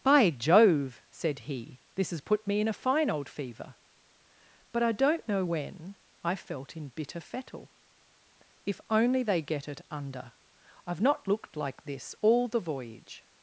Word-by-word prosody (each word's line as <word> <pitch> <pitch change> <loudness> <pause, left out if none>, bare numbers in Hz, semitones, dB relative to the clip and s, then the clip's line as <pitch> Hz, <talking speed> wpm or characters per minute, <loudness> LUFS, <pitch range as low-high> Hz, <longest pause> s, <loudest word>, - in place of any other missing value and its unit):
"By 270 -9 +8
Jove!" 150 - +6
said 150 -4 -2
he, 130 -3 -8
"this 190 -1 0
has 170 -4 -5
put 210 +5 0
me 205 0 +2
in 215 - +2
a 220 - +1
fine 275 +7 +2
old 145 -3 -2
fever; 125 -6 -9 1.0
but 235 - 0
I 235 -1 +4
don't 275 +8 +2
know 200 -3 +1
when 170 +2 -4 0.3
I 170 +2 +1
felt 140 -5 -9
in 150 -3 -8
bitter 155 +5 -8
fettle. 255 +9 -10 0.9
If 200 - -3
only 245 +4 +4
they 200 -7 +2
get 150 -2 -4
it 145 -2 -8
under! 135 -5 -8 0.5
I've 175 +3 -4
not 265 -2 +3
looked 200 -5 -1
like 140 -2 -5
this 140 -3 -8
all 240 +3 +5
the 235 0 0
voyage." 135 - -8
175 Hz, 165 wpm, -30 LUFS, 145-220 Hz, 1.0 s, By